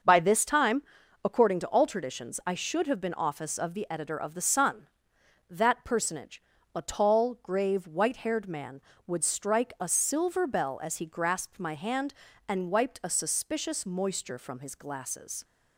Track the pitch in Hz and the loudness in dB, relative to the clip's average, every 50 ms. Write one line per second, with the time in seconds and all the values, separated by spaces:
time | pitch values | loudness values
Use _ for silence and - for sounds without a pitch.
0 | _ - 180 180 160 185 214 - - - 294 302 277 214 226 285 - - - - | _ 8 8 8 8 6 4 4 2 2 2 4 4 4 2 0 -4 -8 -20 -20
1 | _ _ _ _ - 202 - - 233 202 185 175 170 - - 226 302 285 - 196 | _ _ _ _ -6 -2 4 4 4 4 4 0 -2 2 4 4 4 4 0 -6
2 | 156 131 - - 123 120 - - _ 180 180 - - - - 320 359 285 277 190 | -6 -6 -8 -8 -10 -10 -10 -6 _ -6 -6 -4 -4 -2 -2 -2 0 0 -2 -2
3 | 180 180 165 - 165 151 147 - 160 151 - - 160 170 170 214 196 - 165 151 | -2 -6 -4 -2 -2 -2 -2 -4 -6 -6 -4 -4 -4 -4 -4 -6 -6 -6 -6 -8
4 | 151 156 156 - - 156 156 180 - - - 269 277 208 123 107 117 _ _ _ | -6 -6 -6 -6 -6 -6 -6 -4 -2 0 2 4 4 2 0 -4 -16 _ _ _
5 | _ _ _ _ _ _ _ _ _ _ 180 170 220 240 233 - _ - 247 220 | _ _ _ _ _ _ _ _ _ _ -2 2 4 4 4 2 _ -2 0 0
6 | - - 170 143 107 - - - _ _ _ _ _ _ _ 175 - - - - | 0 -2 -6 -8 -10 -14 -18 -20 _ _ _ _ _ _ _ -8 -8 -6 0 4
7 | 208 208 214 226 233 247 240 _ _ - 180 196 202 196 196 196 180 170 151 170 | 4 6 6 6 4 2 -2 _ _ -2 0 0 2 2 0 0 -2 -4 0 2
8 | 208 247 254 - - 226 226 226 202 190 165 147 139 120 135 135 _ - - _ | 2 2 0 -2 -4 -2 -2 -2 -2 -4 -8 -8 -8 -10 -12 -14 _ -20 -20 _
9 | _ - 175 170 - - - - - 202 214 226 233 - - _ 185 170 - - | _ -4 -2 -2 0 -2 -2 -2 0 2 2 2 2 -2 -4 _ -4 0 0 0
10 | - - 269 302 349 359 349 370 370 285 220 185 151 135 131 - - 165 - - | 2 2 0 0 0 0 2 0 0 2 2 0 0 0 -2 -6 -6 -8 -6 -6
11 | 170 160 - 175 165 170 185 180 - - _ - 185 160 156 143 170 220 254 269 | -8 -8 -4 0 2 2 2 0 -4 -12 _ -8 -6 -6 -6 -6 -4 -4 -2 -2
12 | 277 285 - - - - - _ _ - 202 185 180 175 185 214 254 269 _ - | -4 -4 -8 -12 -20 -20 -20 _ _ -4 -2 -2 -2 2 2 2 2 2 _ -10
13 | - 180 - - 160 156 - - - _ 208 202 - 226 214 - - 190 180 185 | -6 -4 -2 -2 -2 -2 -4 -4 -2 _ -4 -4 -4 -4 -6 -6 -6 -4 -2 0
14 | 190 196 180 - - - 127 123 - - 127 127 143 135 - _ - 143 143 135 | 0 0 -2 -4 -6 -8 -12 -10 -10 -10 -10 -10 -10 -12 -14 _ -10 -10 -10 -8
15 | 127 - - - - - - - - _ _ _ _ _ _ | -8 -8 -10 -10 -10 -12 -12 -12 -12 _ _ _ _ _ _